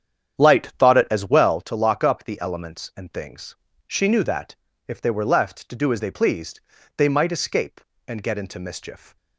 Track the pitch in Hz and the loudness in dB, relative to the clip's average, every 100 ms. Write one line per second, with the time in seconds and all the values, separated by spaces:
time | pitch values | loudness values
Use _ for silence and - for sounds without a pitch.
0 | _ _ _ - 151 135 - _ 127 123 | _ _ _ 4 6 6 2 _ 6 6
1 | - 107 98 147 110 85 - 110 110 101 | 4 -2 2 4 4 0 -4 -2 0 2
2 | 147 123 - 104 90 87 85 82 - - | 0 -2 -6 -8 -6 -6 -10 -14 -16 -14
3 | 92 90 73 62 - - _ _ _ - | -12 -10 -12 -16 -20 -20 _ _ _ -2
4 | 196 233 143 78 - - _ _ - 117 | 0 2 0 -4 -6 -20 _ _ -12 -4
5 | 120 107 107 160 101 - - 117 143 113 | -2 -2 0 0 0 -8 -16 -4 -2 0
6 | 101 - 226 92 82 - _ _ _ - | -4 -2 -2 -2 -8 -16 _ _ _ 0
7 | 147 139 165 170 - 180 92 _ _ _ | 0 2 -2 -4 -4 -4 -4 _ _ _
8 | - 113 117 104 95 92 90 87 - - | -12 -8 -6 -6 -8 -10 -10 -10 -14 -16
9 | - _ _ | -20 _ _